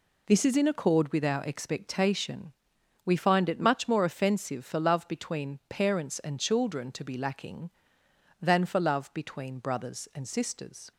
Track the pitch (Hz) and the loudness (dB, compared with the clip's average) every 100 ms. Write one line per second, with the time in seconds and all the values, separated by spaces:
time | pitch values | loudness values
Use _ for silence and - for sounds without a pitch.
0 | _ _ - 208 277 262 294 294 185 160 | _ _ 4 4 6 4 2 2 4 4
1 | 147 160 147 139 - - - 156 - - | 4 0 0 -2 -4 -8 -6 -6 -4 0
2 | 190 196 - 139 156 _ _ _ _ _ | 2 2 -4 -10 -14 _ _ _ _ _
3 | - 180 196 190 170 160 226 262 - 220 | -2 2 4 4 4 2 2 2 0 2
4 | 175 - 196 202 - 131 - 156 165 170 | 2 2 0 0 -2 -10 -6 0 2 0
5 | - 165 - 160 139 139 _ - 202 190 | -2 -10 -6 -6 -6 -10 _ -2 0 0
6 | 143 - 151 139 - 226 254 147 123 - | -4 -8 -6 -4 0 0 0 -4 -8 -10
7 | 139 127 139 135 - - 175 _ _ _ | -8 -4 -4 -6 -12 -12 -12 _ _ _
8 | _ _ _ _ 165 180 180 190 165 143 | _ _ _ _ 4 4 4 2 2 0
9 | 139 165 - - 131 131 135 123 123 123 | -2 -10 -8 -10 -8 -6 -4 -4 -4 -10
10 | - 139 131 233 240 - - - - | -12 -10 -6 -4 -4 -6 -12 -16 -20